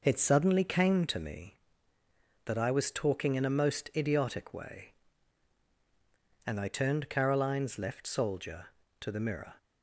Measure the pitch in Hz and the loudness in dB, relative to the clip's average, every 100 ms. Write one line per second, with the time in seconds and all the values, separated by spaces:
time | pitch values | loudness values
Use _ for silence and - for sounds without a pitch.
0 | 143 127 - 143 180 190 185 - 185 190 | 2 2 4 4 6 4 2 4 4 4
1 | 170 - 76 76 90 _ _ _ _ _ | 2 -2 -6 -10 -14 _ _ _ _ _
2 | _ _ _ _ - 110 117 135 - - | _ _ _ _ -4 0 2 2 0 0
3 | 147 131 143 131 135 139 147 - - 156 | 0 2 0 0 0 2 2 0 -6 -2
4 | 147 147 127 95 - - - - - _ | 2 2 0 -4 -10 -12 -12 -14 -18 _
5 | _ _ _ _ _ _ _ _ _ _ | _ _ _ _ _ _ _ _ _ _
6 | _ _ _ _ - 104 101 - 135 151 | _ _ _ _ -6 -4 -6 -2 0 0
7 | 139 - 135 139 135 139 135 - 98 - | -2 0 2 2 0 0 -4 -4 -8 -8
8 | - - 110 92 - 82 - _ _ _ | -6 -2 -2 -2 -8 -12 -16 _ _ _
9 | - 104 113 87 - - _ _ | -8 -4 -4 -4 -10 -18 _ _